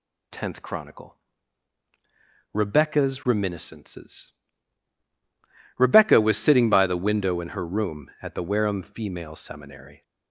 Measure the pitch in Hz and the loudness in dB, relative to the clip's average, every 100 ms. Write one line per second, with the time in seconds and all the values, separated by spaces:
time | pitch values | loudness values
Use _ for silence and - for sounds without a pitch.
0 | _ _ _ - 101 85 - 87 73 - | _ _ _ -8 -6 -8 -8 -8 -8 -16
1 | - _ _ _ _ _ _ _ _ _ | -20 _ _ _ _ _ _ _ _ _
2 | _ _ _ _ _ 107 101 147 156 151 | _ _ _ _ _ -2 2 2 2 0
3 | 139 131 - 107 98 85 - 76 - - | 0 -2 -2 0 -2 -2 -6 -6 -14 -14
4 | - - - _ _ _ _ _ _ _ | -14 -16 -16 _ _ _ _ _ _ _
5 | _ _ _ _ _ _ - - 127 214 | _ _ _ _ _ _ -20 0 6 6
6 | 214 127 107 107 - 131 117 101 95 90 | 8 6 6 2 4 4 4 4 4 0
7 | 98 104 95 87 85 101 85 98 98 76 | 0 0 0 -2 -4 -6 -4 -2 -2 -6
8 | 69 _ 90 - 87 104 107 101 87 - | -12 _ -10 -8 -2 0 0 -2 -6 -8
9 | 104 90 80 78 - 76 71 67 67 71 | -6 -6 -8 -8 -8 -10 -14 -16 -18 -20
10 | _ _ _ | _ _ _